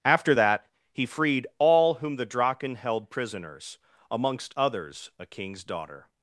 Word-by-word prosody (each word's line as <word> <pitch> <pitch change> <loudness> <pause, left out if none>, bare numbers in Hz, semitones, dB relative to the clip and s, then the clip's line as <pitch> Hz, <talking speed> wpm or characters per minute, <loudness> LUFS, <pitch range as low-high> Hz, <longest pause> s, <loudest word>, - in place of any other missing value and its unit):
After - - +6
that 105 0 +4 0.3
he 130 - -1
freed 140 0 0
all 165 +2 +6
whom 150 -2 -6
the 125 -2 -4
Draken 130 +4 -1
held 110 -3 -5
prisoners, 105 - -9 0.3
amongst 130 +2 -3
others, 135 - -3
a - - -13
king's 95 -1 -11
daughter. - - -11
125 Hz, 145 wpm, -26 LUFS, 105-140 Hz, 0.3 s, After